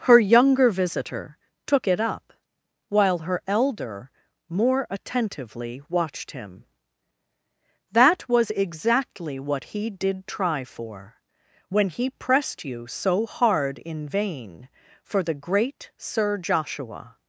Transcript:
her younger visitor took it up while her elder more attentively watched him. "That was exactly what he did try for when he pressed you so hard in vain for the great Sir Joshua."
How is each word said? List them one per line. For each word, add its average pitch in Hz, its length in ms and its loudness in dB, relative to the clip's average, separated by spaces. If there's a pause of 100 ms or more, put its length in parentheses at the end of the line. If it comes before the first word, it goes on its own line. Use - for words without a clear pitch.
her 240 140 10
younger 247 520 6
visitor 151 680 -4 (300)
took 269 200 2
it 180 120 2
up 208 340 -6 (560)
while 196 300 4
her 170 260 -4
elder 190 640 -2 (400)
more 247 400 0
attentively 127 920 -6 (100)
watched 170 420 -2
him. 98 340 -12 (1300)
"That 262 360 4
was 240 240 2
exactly 196 880 -2
what 139 380 -4
he 214 140 -4
did 190 360 -4
try 160 380 -2
for 110 520 -12 (520)
when 202 220 2
he 247 180 -4
pressed - 560 -2
you 120 220 -8
so 196 400 -2
hard 151 540 0
in 156 280 -8
vain 135 600 -6 (340)
for 196 180 -2
the 165 120 -2
great 202 640 -4
Sir 208 400 -2
Joshua." 135 800 -6 (120)